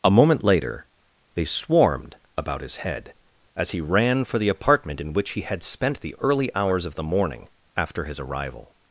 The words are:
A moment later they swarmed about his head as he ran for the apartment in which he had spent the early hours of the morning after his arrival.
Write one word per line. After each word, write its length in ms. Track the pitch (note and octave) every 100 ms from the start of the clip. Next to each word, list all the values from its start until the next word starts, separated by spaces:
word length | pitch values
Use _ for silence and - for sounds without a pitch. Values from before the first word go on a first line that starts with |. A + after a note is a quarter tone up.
A 60 | G2
moment 340 | G2+ D3+ D3
later 440 | G2+ F2+ A#1 A1 - _ _ _ _
they 100 | -
swarmed 680 | D#2+ - - E3 A2+ C#2 - - _
about 260 | - - C#2
his 160 | C#2+ -
head 360 | - C2+ - - _ _ _
as 140 | - F2
he 120 | F2+
ran 420 | D2+ F#2+ A#2+ C3
for 160 | B2+ A#2+
the 100 | G#2
apartment 500 | F#2+ - C#3+ E2+ D2
in 140 | D2+
which 180 | E2 -
he 100 | -
had 200 | - F#2+
spent 380 | - - C3+ C#3+
the 160 | - -
early 340 | C3+ C#3 C3+
hours 320 | - G2 F#2 E2
of 80 |
the 80 | D2+
morning 460 | D#2+ F#2 F2+ A#1 - _ _ -
after 280 | D#2+ -
his 140 | D2+ C#2
arrival. 560 | C2+ C#2 C#2 A#1 A1+ _ _